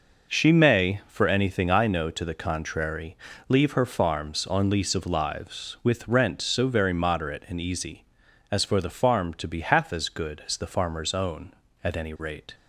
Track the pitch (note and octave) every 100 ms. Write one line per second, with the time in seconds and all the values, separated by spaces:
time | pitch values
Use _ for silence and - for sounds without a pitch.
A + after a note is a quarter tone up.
0 | _ _ _ - D3+ E3 D#3 G#2 F#2 G2
1 | - - G2+ G2 G2 G2 F2 F#2+ A2+ F2+
2 | D#2+ - E2+ E2 - D#2+ D#2 D#2+ D#2 D#2+
3 | D#2+ - - - - C3 C#3+ - B2 -
4 | F2 D2+ D2+ D2+ - F#2+ G2 G2+ F#2 F#2+
5 | F2 E2 D2 D2+ - - - - A#2+ A#2
6 | - B2 A2+ F2 - - C3 A#2 F#2+ F2
7 | F2 E2 D2+ C#2+ - F2 F2 F2+ D2+ -
8 | _ _ _ _ _ G#2 - G2+ E2+ -
9 | B2+ A#2 F2 D#2+ E2 E2+ - D#3 D#3 E2+
10 | D#2 - D#2+ D2+ - - E2+ - F2 D#2+
11 | D#2+ F#2 F#2+ D2+ - _ _ _ F2 E2
12 | D#2+ D#2 D#2+ D2+ - -